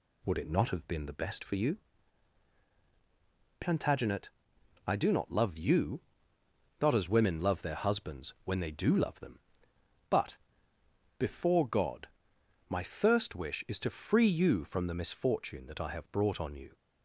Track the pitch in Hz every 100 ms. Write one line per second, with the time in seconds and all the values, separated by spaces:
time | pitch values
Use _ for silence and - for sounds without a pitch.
0 | _ _ - 78 71 85 120 85 - 78
1 | 73 71 82 - - 98 120 214 _ _
2 | _ _ _ _ _ _ _ _ _ _
3 | _ _ _ _ _ _ - 160 - 139
4 | 113 101 - _ _ _ _ _ - 101
5 | 185 151 - 98 113 80 87 170 78 117
6 | _ _ _ _ _ _ _ _ 151 120
7 | 87 113 107 80 95 87 82 76 101 104
8 | - 69 - - - 92 82 76 95 190
9 | - - 65 62 _ _ _ _ _ _
10 | _ 170 - - _ _ _ _ _ _
11 | _ _ 117 - 175 180 131 107 78 62
12 | - _ _ _ _ _ _ 92 95 -
13 | 214 233 - 85 78 - - - 123 -
14 | - 226 226 165 180 101 - 95 90 85
15 | 87 - 131 117 - 67 65 - 78 78
16 | - 101 104 87 78 71 - - _ _